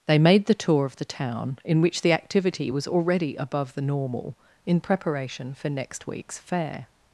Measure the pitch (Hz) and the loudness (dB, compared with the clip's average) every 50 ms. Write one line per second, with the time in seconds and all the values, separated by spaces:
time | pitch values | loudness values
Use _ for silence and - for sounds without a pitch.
0 | _ - 156 151 156 165 190 208 202 - 214 - - - 160 143 139 131 - - | _ 4 4 6 8 8 8 6 6 4 0 2 4 2 2 2 2 -2 -6 -10
1 | 147 - - - 143 123 117 117 117 123 139 - _ - 160 160 160 170 - - | -10 -10 -6 -6 -6 -6 -6 -6 -6 -8 -8 -8 _ 0 2 4 4 2 0 2
2 | - 175 160 160 - _ - 202 180 190 - - 147 117 123 143 135 - - 175 | 2 2 2 2 0 _ -2 0 0 0 -4 -2 -6 -4 -4 -4 -4 0 0 0
3 | 170 175 175 185 170 147 - - - - - 143 139 131 - 143 139 139 143 143 | 2 2 0 0 -2 -4 -4 -6 -6 -4 -4 -4 -4 -4 -6 -6 -4 -2 -2 -2
4 | 135 127 123 117 - - - _ _ _ _ _ _ - 175 170 - - 196 185 | -2 -4 -6 -6 -8 -10 -14 _ _ _ _ _ _ 0 0 0 2 0 -2 0
5 | - 165 147 139 135 135 - - 143 131 139 - - 151 143 135 131 _ - - | 0 -4 -4 -4 -6 -8 -10 -10 -12 -12 -12 -6 -6 -4 -4 -4 -6 _ -10 -12
6 | - - - - - - - - _ - 180 180 160 139 - - 127 _ _ _ | -10 -10 -10 -10 -10 -12 -16 -16 _ -4 -4 -4 -4 -4 -8 -12 -14 _ _ _
7 | _ _ | _ _